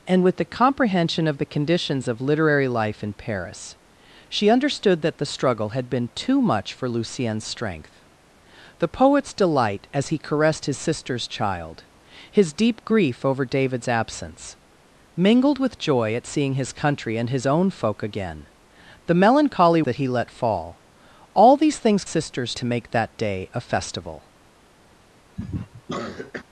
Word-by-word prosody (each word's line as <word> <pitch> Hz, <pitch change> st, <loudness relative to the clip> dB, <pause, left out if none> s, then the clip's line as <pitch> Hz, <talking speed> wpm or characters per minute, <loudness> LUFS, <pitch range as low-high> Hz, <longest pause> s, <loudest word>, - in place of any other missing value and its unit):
And 185 Hz, 0 st, +4 dB
with 185 Hz, -1 st, +3 dB
the 170 Hz, -, -1 dB
comprehension 195 Hz, -, +2 dB
of 150 Hz, -2 st, -1 dB
the 150 Hz, -, -3 dB
conditions 150 Hz, -3 st, -1 dB
of 120 Hz, -1 st, -4 dB
literary 145 Hz, 0 st, +3 dB
life 110 Hz, -3 st, -3 dB
in 105 Hz, -1 st, -6 dB
Paris, -, -, -9 dB, 0.5 s
she 210 Hz, -, +3 dB
understood 230 Hz, -, +3 dB
that 165 Hz, -3 st, -2 dB
the 145 Hz, -, -2 dB
struggle 125 Hz, -7 st, -1 dB
had 125 Hz, +2 st, -6 dB
been 125 Hz, -3 st, -3 dB
too 270 Hz, +2 st, +1 dB
much 230 Hz, -, 0 dB
for 130 Hz, -, -6 dB
Lucien's 115 Hz, -1 st, -4 dB
strength. 95 Hz, -, -9 dB, 0.8 s
The 170 Hz, -, +1 dB
poet's 270 Hz, -, +3 dB
delight 130 Hz, -, +1 dB
as 140 Hz, -2 st, -2 dB
he 160 Hz, -, -2 dB
caressed 155 Hz, +2 st, 0 dB
his 145 Hz, -4 st, -3 dB
sister's 135 Hz, -7 st, -4 dB
child, 90 Hz, -7 st, -6 dB, 0.5 s
his 195 Hz, -7 st, +3 dB
deep 225 Hz, +6 st, 0 dB
grief 195 Hz, -, +1 dB
over 135 Hz, +1 st, 0 dB
David's 130 Hz, -2 st, -2 dB
absence, 115 Hz, -3 st, -4 dB, 0.6 s
mingled 250 Hz, +10 st, +4 dB
with 265 Hz, -2 st, -2 dB
joy 120 Hz, -7 st, 0 dB
at 120 Hz, -, -6 dB
seeing 140 Hz, -3 st, -2 dB
his 130 Hz, -3 st, -4 dB
country 140 Hz, -7 st, -2 dB
and 120 Hz, +1 st, -3 dB
his 135 Hz, -1 st, -3 dB
own 160 Hz, +8 st, +3 dB
folk 115 Hz, -, -4 dB
again, 95 Hz, -9 st, -8 dB, 0.6 s
the 170 Hz, -, +2 dB
melancholy 190 Hz, -, +5 dB
that 125 Hz, -5 st, -2 dB
he 135 Hz, -2 st, -2 dB
let 120 Hz, -3 st, -2 dB
fall, -, -, -4 dB, 0.5 s
all 255 Hz, +5 st, +9 dB
these 305 Hz, -1 st, +2 dB
things 210 Hz, -5 st, +2 dB
sister's 135 Hz, -, -4 dB
to -, -, -6 dB
make 120 Hz, -1 st, -4 dB
that 110 Hz, -4 st, -2 dB
day 100 Hz, -4 st, -5 dB
a -, -, -5 dB
festival. -, -, -7 dB
140 Hz, 150 wpm, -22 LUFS, 120-185 Hz, 0.8 s, all